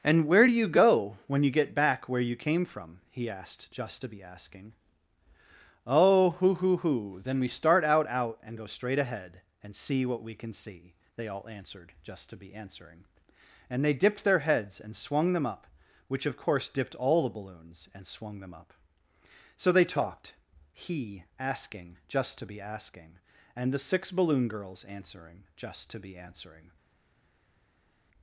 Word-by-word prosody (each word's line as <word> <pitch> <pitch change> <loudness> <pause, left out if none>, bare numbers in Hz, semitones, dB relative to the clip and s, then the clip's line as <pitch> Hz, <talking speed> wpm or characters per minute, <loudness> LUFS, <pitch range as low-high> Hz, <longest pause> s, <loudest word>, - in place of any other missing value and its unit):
"And 155 +1 +5
where 200 +10 +9
do 255 - +7
you 230 -2 +2
go 100 - +6
when 140 +1 +1
you 140 - +4
get 150 +2 +1
back 145 -3 +2
where 125 0 -1
you 120 0 -2
came 160 +7 0
from?" 85 - -15
he 120 -2 -6
asked 95 -4 -11
just - - -8
to 130 - -8
be 100 -3 -17
asking. 95 +4 -16 1.1
"Oh, 185 +6 +7
hoo 185 +1 +4
hoo 185 0 +2
hoo, 110 - -2
then 130 +3 -2
we 125 -1 0
start 160 +9 +4
out 150 0 +4
out 120 -2 -3
and 115 +1 -13
go 110 - -11
straight 125 +6 -3
ahead 95 -10 -5 0.2
and 105 0 -15
see 130 +4 -1
what 125 -2 -4
we 110 0 -11
can 115 0 -11
see," 90 -4 -12 0.2
they 115 -1 -8
all 100 +2 -10
answered 100 -4 -15
just - - -13
to - - -14
be 95 -1 -20
answering 105 -2 -16 0.7
and 125 +3 -2
they 150 -1 +3
dipped 205 +7 +2
their 190 -4 +4
heads 110 - 0
and 110 +1 -14
swung 155 +5 0
them 165 -5 0
up - - -8 0.4
which - - -4
of - - -3
course - - -1
dipped - - -4
all 155 +6 +2
the 125 - -4
balloons 85 -5 -15
and 95 -1 -15
swung 105 +1 -10
them 95 -2 -15
up. - - -22 0.8
So 180 - +3
they 185 -1 +7
talked, - - -5 0.4
he 110 - -8
asking 105 -9 -7
just - - -2
to - - -10
be 105 0 -13
asking 100 -5 -12 0.4
and 125 +2 -2
the 140 - -1
six 185 +8 -1
balloon 160 -9 +2
girls 100 -4 -10
answering 95 -2 -15
just - - -10
to 115 - -10
be 95 -2 -16
answering. 85 -1 -17
115 Hz, 180 wpm, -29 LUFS, 100-150 Hz, 1.1 s, where